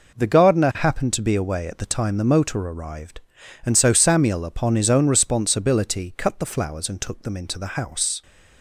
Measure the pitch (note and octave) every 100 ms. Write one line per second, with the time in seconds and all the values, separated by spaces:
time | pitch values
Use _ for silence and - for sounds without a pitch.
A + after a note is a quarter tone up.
0 | _ - A#2 D#3 F#3 E3+ D3 - D#3+ -
1 | B2+ - A2 G#2 F#2 F2+ E2 - - -
2 | A2 G2+ A2+ D#3 D3 G#2+ F2+ E2 D#2+ D#2
3 | D#2+ - - _ - - - A2+ B2 A2+
4 | - E3 C3 F2+ E2+ - A#2+ A2+ G#2 B2+
5 | D3 B2+ - A#2+ G#2 G#2+ A2 A#2+ G2+ G2+
6 | F2+ - F#3+ - D#3+ - E2 D#2 E2+ F#2+
7 | - - A#2 F#2+ F2 - F#2+ - A2 D2+
8 | - - _ - _ _